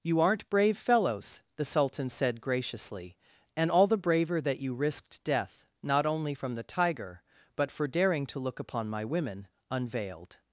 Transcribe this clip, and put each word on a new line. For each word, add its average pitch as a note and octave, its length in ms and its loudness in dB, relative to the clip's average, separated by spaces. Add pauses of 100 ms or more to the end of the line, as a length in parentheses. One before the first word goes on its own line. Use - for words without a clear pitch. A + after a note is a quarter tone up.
"You E3 160 2
aren't G3+ 300 2
brave G3+ 280 4
fellows," D#3+ 640 0 (160)
the D3 80 0
sultan C#3 440 0
said A#2+ 320 -2
graciously, G#2+ 760 -6 (380)
"and E3 160 2
all F#3 160 6
the G#3 100 2
braver E3 440 2
that C#3 180 -2
you C3 140 -4
risked C#3+ 500 -4
death, B2 420 -2 (180)
not C#3+ 220 2
only D#3 280 0
from C3 240 -4
the A2+ 80 -6
tiger, B2 600 -2 (340)
but C#3+ 140 0
for D3 160 -2
daring D#3+ 400 2
to - 120 -8
look B2+ 200 -4
upon A2+ 300 -4
my G#2+ 160 -4
women, A2+ 440 -4 (220)
unveiled." A2 680 -6 (140)